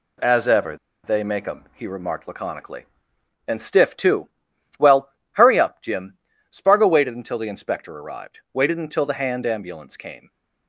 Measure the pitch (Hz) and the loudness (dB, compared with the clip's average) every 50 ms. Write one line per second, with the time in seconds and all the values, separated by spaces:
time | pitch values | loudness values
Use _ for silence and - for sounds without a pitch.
0 | _ _ _ _ - 123 123 120 110 123 113 104 92 80 76 - _ _ _ _ | _ _ _ _ 0 2 2 2 4 2 2 2 2 -2 -12 -12 _ _ _ _
1 | _ - 107 107 104 104 104 101 101 - 73 65 67 _ _ _ 120 98 95 95 | _ -2 -2 -2 0 -2 -4 -4 -4 -8 -10 -10 -14 _ _ _ -10 -10 -8 -8
2 | 87 87 80 78 _ - 87 - 101 87 80 73 - - 73 64 - _ _ _ | -6 -6 -6 -6 _ -14 -12 -10 -10 -10 -10 -10 -14 -14 -16 -16 -16 _ _ _
3 | _ _ _ _ _ _ _ _ _ - 113 110 - - - 196 170 - - - | _ _ _ _ _ _ _ _ _ -8 -6 -6 -6 2 4 4 4 4 0 0
4 | - 185 151 92 78 _ _ _ _ _ _ _ _ _ _ _ 143 143 139 135 | 0 2 2 2 -4 _ _ _ _ _ _ _ _ _ _ _ 6 6 6 6
5 | - _ _ _ _ _ _ - 226 254 233 175 117 90 _ _ - 117 104 95 | 2 _ _ _ _ _ _ 6 6 6 6 4 0 0 _ _ -8 -6 -6 -6
6 | 92 98 _ _ _ _ _ _ _ _ - - _ 190 202 208 220 190 165 151 | -8 -12 _ _ _ _ _ _ _ _ -20 -2 _ 2 4 4 4 4 4 4
7 | 139 127 117 120 117 - 127 110 113 107 101 - - - 101 - - - 80 76 | 2 0 -4 -10 -8 -8 -6 -6 -6 -6 -8 -8 -6 -6 -6 -6 -6 -16 -16 -14
8 | 73 76 69 57 50 - _ - _ _ _ 131 139 151 170 165 165 156 - 165 | -12 -12 -12 -14 -14 -18 _ -20 _ _ _ 0 0 0 0 -4 -6 -4 -2 -2
9 | 143 131 135 135 139 127 123 123 120 120 110 107 95 90 85 80 73 67 - - | -2 -2 -2 -4 -4 -4 -4 -4 -2 -4 -4 -4 -6 -12 -12 -14 -14 -16 -16 -14
10 | - - 71 - _ _ _ _ _ _ _ _ _ | -14 -16 -16 -16 _ _ _ _ _ _ _ _ _